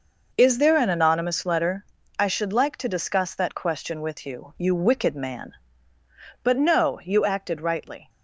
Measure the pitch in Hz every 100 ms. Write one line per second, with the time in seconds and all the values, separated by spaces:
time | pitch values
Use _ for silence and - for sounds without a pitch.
0 | _ _ _ - 254 240 302 320 226 170
1 | 160 165 170 170 180 165 170 190 - _
2 | _ - 202 - 202 214 285 - 247 180
3 | - 196 185 - 180 - 175 151 - 156
4 | 156 151 143 123 - - 180 175 180 262
5 | 175 147 131 120 - - _ _ _ _
6 | _ _ - - 247 247 302 302 156 127
7 | 170 202 - 196 - 151 156 165 - 113
8 | - _